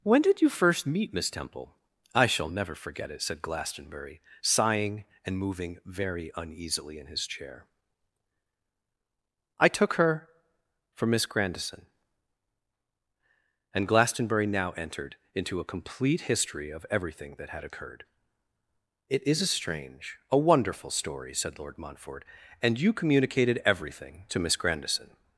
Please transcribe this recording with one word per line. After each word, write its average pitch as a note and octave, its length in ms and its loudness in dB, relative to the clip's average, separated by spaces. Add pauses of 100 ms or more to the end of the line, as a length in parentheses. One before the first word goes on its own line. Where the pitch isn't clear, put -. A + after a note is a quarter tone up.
When B3 200 6
did F#4+ 180 4
you D#4 80 8
first F3 380 4
meet F3+ 260 0
Miss E2+ 160 0
Temple?' - 460 -8 (400)
'I B2 100 8
shall D#2+ 240 -2
never F2+ 240 -4
forget D2+ 380 -10
it,' D2+ 100 -10
said D#2+ 220 -6
Glastonbury, D2+ 760 -8 (220)
sighing G#2+ 640 2 (180)
and F#2+ 140 -2
moving F#2 480 -4
very F2+ 500 -6
uneasily D#2+ 640 -8
in C#2+ 80 -14
his D2+ 220 -8
chair. C2+ 400 -14 (1900)
'I F3 80 8
took - 280 4
her D#3+ 320 2 (680)
for A2+ 120 0
Miss A2+ 200 2
Grandison.' - 600 -4 (1900)
And F#2+ 140 0
Glastonbury A2 580 4
now G2 260 0
entered D#2 440 -10 (180)
into F#2 240 -2
a - 140 -6
complete C3+ 500 -2
history D2+ 480 -4
of D#2+ 180 -12
everything D#2+ 460 -4
that - 160 -14
had D2+ 140 -10
occurred. B1 400 -14 (1040)
'It C3+ 180 0
is D#3 160 2
a F3+ 60 0
strange, C2+ 720 -6 (100)
a C3+ 80 6
wonderful B2+ 520 4
story,' C2+ 440 -8
said D2+ 240 -4
Lord D2 180 -12
Montfort, C#2+ 480 -14 (380)
'and A#2 160 2
you G3+ 140 4
communicated C3 720 4
everything D#2 640 -2
to - 100 -2
Miss E2 160 2
Grandison? - 640 -2 (200)